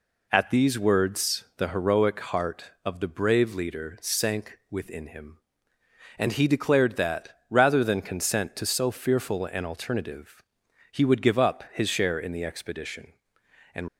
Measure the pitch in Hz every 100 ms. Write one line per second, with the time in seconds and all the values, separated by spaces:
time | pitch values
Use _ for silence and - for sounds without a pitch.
0 | _ _ _ 98 - 123 135 117 104 98
1 | 95 101 - - _ - 90 95 92 104
2 | 104 - - 87 87 - - _ 98 90
3 | 92 80 101 117 117 92 87 80 78 82
4 | - - 110 107 104 - _ 98 - 87
5 | 76 78 76 78 _ _ _ _ _ _
6 | - - 113 110 147 143 - 139 127 104
7 | 85 78 - _ _ 117 135 143 110 98
8 | - 92 - 110 95 - 104 - 127 -
9 | - 127 - 95 92 92 87 82 - 120
10 | 76 71 76 - _ _ _ _ _ -
11 | 135 127 117 110 120 - - - 107 -
12 | 92 80 87 85 85 - - 78 78 -
13 | - _ _ _ _ _ _ - 87